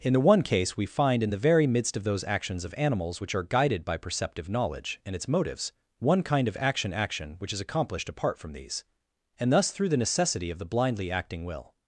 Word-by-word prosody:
In 130 - +2
the 130 +2 +5
one 205 0 +9
case 90 - +1
we 105 -1 -2
find 130 -1 +2
in 110 - +1
the 100 +3 -3
very 160 -1 +7
midst 120 -2 +1
of 110 - -4
those 100 -3 -1
actions 95 -3 -3
of 90 - -11
animals 100 - -1
which 100 - -5
are 95 - 0
guided 105 - +2
by - - -2
perceptive - - -5
knowledge - - -3
and - - -8
its - - -6
motives - - -1 0.3
one 175 +10 +4
kind 145 -4 +2
of 110 - -2
action 130 -7 0
action 85 -7 -3
which 100 +1 -5
is 100 - -4
accomplished - - -3
apart - - -3
from 75 - -13
these, - - -7 0.6
and 120 +1 +2
thus 195 +5 +5
through 200 -1 -1
the 150 - +3
necessity 115 - +1
of 85 - -8
the 85 - -10
blindly 115 -7 0
acting 90 -2 -4
will. 80 -8 -10
110 Hz, 225 wpm, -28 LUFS, 90-135 Hz, 0.6 s, one